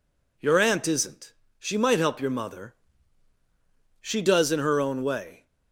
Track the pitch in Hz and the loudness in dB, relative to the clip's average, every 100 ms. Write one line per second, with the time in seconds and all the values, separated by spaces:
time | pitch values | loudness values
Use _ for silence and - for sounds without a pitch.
0 | _ _ _ _ 139 170 220 196 160 151 | _ _ _ _ 2 4 4 2 0 -2
1 | - - - _ _ _ - 208 247 208 | -2 -8 -20 _ _ _ -6 0 2 2
2 | 160 - 135 127 107 92 110 _ _ _ | 0 0 -4 -4 -6 -10 -18 _ _ _
3 | _ _ _ _ _ _ _ _ _ _ | _ _ _ _ _ _ _ _ _ _
4 | - 220 180 180 147 156 147 143 139 131 | -6 0 2 4 2 0 0 0 0 -2
5 | 135 127 87 - _ _ _ | -4 -4 -8 -20 _ _ _